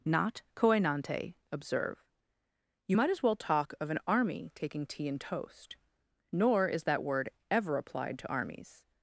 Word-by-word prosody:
Not 160 +8 +1
coenante, 190 - +3 0.2
observe: - - -3 0.8
you 190 - +4
might 230 - +5
as 385 - -1
well 220 -3 +5
talk 150 -5 +1
of 155 0 -4
an 155 - +1
army 235 -11 +2
taking 150 -1 -5
tea 145 0 -5
and 140 -1 -4
toast. - - -8 0.5
Nor 195 0 +4
is 165 -1 -2
that 150 -2 +2
word 135 -1 -1 0.2
ever 185 -11 +2
applied - - -5
to - - -9
armies. - - -6
160 Hz, 155 wpm, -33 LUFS, 145-220 Hz, 0.8 s, might